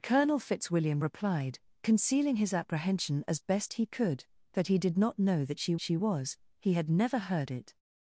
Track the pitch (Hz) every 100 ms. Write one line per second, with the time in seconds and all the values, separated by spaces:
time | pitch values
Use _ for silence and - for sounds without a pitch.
0 | - 262 294 294 - 196 - 170 156 147
1 | 156 - 202 165 131 - - _ - 220
2 | - 269 285 226 208 180 - 160 175 190
3 | - 143 - 160 - 196 - - 220 -
4 | 214 131 - - _ - 180 190 185 175
5 | 220 - 196 170 135 143 - 170 - 165
6 | 214 160 131 - - _ 196 170 156 165
7 | 240 254 185 175 139 123 - _ _ _